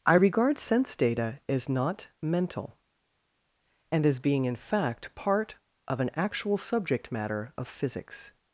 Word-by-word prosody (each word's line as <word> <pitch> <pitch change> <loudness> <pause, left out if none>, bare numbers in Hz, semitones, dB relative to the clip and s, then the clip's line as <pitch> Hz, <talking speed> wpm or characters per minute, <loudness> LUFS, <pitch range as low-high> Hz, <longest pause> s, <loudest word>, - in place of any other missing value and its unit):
I 165 - +9
regard 225 +10 +6
sense 245 +3 +1
data 115 +2 +1
as 135 -2 -1
not 135 +10 -1
mental, 175 +3 -2 1.1
and 160 -2 +3
as 140 -3 +4
being, 135 0 +2
in 125 -1 -1
fact, 125 - -2
part 205 +2 0 0.3
of 135 -1 -3
an 125 -2 +1
actual 205 0 0
subject 185 - -1
matter 105 +1 -4
of 125 -1 -6
physics. 405 - -6
150 Hz, 140 wpm, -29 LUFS, 125-205 Hz, 1.1 s, I